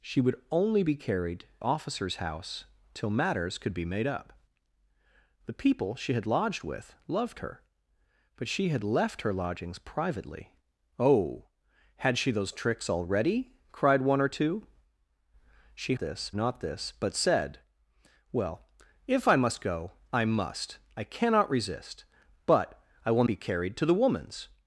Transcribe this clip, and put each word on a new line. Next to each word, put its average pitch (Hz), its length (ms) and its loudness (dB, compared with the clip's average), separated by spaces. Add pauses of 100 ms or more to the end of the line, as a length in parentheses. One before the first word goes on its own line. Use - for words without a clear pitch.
She - 180 0
would 127 220 2 (100)
only 202 320 4
be 156 140 2
carried 90 520 -4 (120)
officer's 123 580 -2
house 80 480 -8 (300)
till 107 160 -4
matters 113 480 -2
could 92 160 -4
be 87 100 -4
made 101 220 -2
up. 127 260 -6 (1120)
The - 60 -8
people 120 440 0
she - 160 -4
had 113 120 0
lodged 160 380 0
with - 320 -8 (140)
loved 220 320 -4
her: - 220 -10 (760)
but 120 120 -6
she 196 200 0
had 123 160 0
left 156 380 0
her 104 100 0
lodgings 87 460 -4
privately. - 760 -6 (460)
Oh! 104 480 4 (480)
had 127 200 2
she - 140 0
those 101 220 -2
tricks - 360 -4
already? 101 680 0 (160)
cried 139 300 4
one 135 180 4
or 139 80 2
two. 165 360 0 (1120)
She - 240 -4
this - 380 -8
not 107 240 -2
this - 400 -6
but 104 160 -2
said 85 440 0 (720)
Well, 92 320 -2 (420)
if 254 220 2
I 202 80 8
must 123 260 2
go, 87 300 -4 (200)
I 120 140 2
must 110 540 -2 (180)
I 110 60 -6
cannot 220 480 2
resist 104 520 -4 (440)
but 117 340 2 (240)
I 113 60 2
will 117 180 4
be 110 120 0
carried 92 400 -2
to 156 80 0
the 175 140 4
woman's! 175 500 -2 (180)